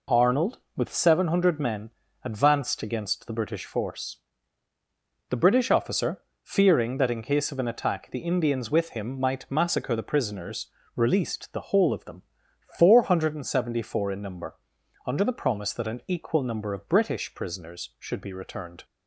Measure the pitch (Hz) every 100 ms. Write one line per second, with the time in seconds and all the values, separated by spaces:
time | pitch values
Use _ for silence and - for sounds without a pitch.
0 | - 123 123 135 190 - _ - 120 -
1 | 175 160 175 175 175 151 135 104 110 _
2 | _ _ 120 104 143 147 131 - 110 113
3 | 104 - - 113 104 98 - 123 101 -
4 | - - _ _ _ _ _ _ _ _
5 | _ _ _ 123 175 247 240 143 - -
6 | 123 196 _ _ _ - 196 147 113 131
7 | 123 117 117 143 - 131 120 - 120 98
8 | - 127 170 180 156 131 110 139 - 113
9 | 107 135 131 131 - 139 175 127 - 113
10 | - 147 110 101 90 110 - _ _ -
11 | 120 196 160 - - 104 - 196 170 104
12 | - 90 _ _ _ _ _ - 170 233
13 | 202 175 156 151 135 131 117 117 107 113
14 | 101 98 101 90 82 _ _ _ _ _
15 | - 143 208 247 139 104 104 - 90 120
16 | - 90 - 156 127 110 104 98 _ 190
17 | 220 113 - - 95 92 82 87 - _
18 | - 110 101 92 95 110 85 85 - _